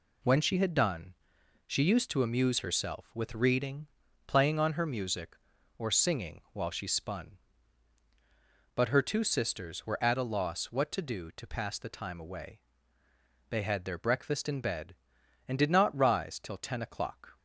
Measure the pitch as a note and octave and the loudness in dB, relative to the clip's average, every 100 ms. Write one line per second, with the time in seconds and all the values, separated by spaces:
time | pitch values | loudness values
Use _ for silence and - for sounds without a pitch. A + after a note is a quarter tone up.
0 | _ _ B2 C#3 - F3+ F#3+ D3 G#2+ E2 | _ _ 4 4 4 2 2 4 2 0
1 | F2+ - _ _ _ _ _ - D#3 A#3+ | -10 -18 _ _ _ _ _ 2 4 4
2 | - C#3 A#2 A#2+ C3 B2 F#2 - F2+ F2 | 2 0 2 2 2 2 -2 -4 -4 -6
3 | - A#2 A2+ G#2+ B2+ B2+ C3+ C#3+ D3+ _ | -10 -6 -6 2 2 2 -2 -8 -12 _
4 | _ _ - C3+ C#3+ D#3 D#3 D#3 E3 A#2 | _ _ 2 4 4 2 0 0 -2 -2
5 | F#2 F#2 E2+ - _ _ _ - A2+ - | -2 -4 -6 -16 _ _ _ -6 0 2
6 | - D3 F2+ F2 _ G2+ E2+ - F#2+ - | 2 0 -4 -10 _ -4 -4 -4 -4 -4
7 | - G2 D#2+ G2 _ _ _ _ _ _ | -4 -8 -10 -18 _ _ _ _ _ _
8 | _ _ _ _ _ _ _ - A#2 C#3 | _ _ _ _ _ _ _ 0 4 4
9 | - G#3+ A3 - A#2 - E2+ E2 - G#2 | 2 -2 0 0 -2 -4 -8 -10 -6 0
10 | A#2+ B2 B2 G#2 F2+ - - A#2+ D3+ - | 2 0 0 0 -2 -4 -4 -2 -2 -4
11 | D3 G#2 E2 - - - G#2 - A2+ - | -4 -6 -6 -12 -8 -6 -6 -6 -10 -8
12 | G2 F2 E2 F2+ - G#2+ _ _ _ _ | -8 -8 -8 -8 -10 -14 _ _ _ _
13 | _ _ _ _ _ A2+ G2+ G2+ F#2+ F2 | _ _ _ _ _ -4 0 -2 -2 -4
14 | A#2 B2 - D3 - C#3+ A2 E2 E2+ - | 0 -2 -2 -4 -2 -2 -2 -4 -8 -18
15 | _ _ _ _ - C3 D3 F3+ G#3 C#3+ | _ _ _ _ -6 2 4 6 4 4
16 | C3 G2 E2 - - G2+ - B2 A#2 - | 4 4 -2 -10 -10 -10 -6 -4 -6 -4
17 | - - - - | -4 -4 -20 -20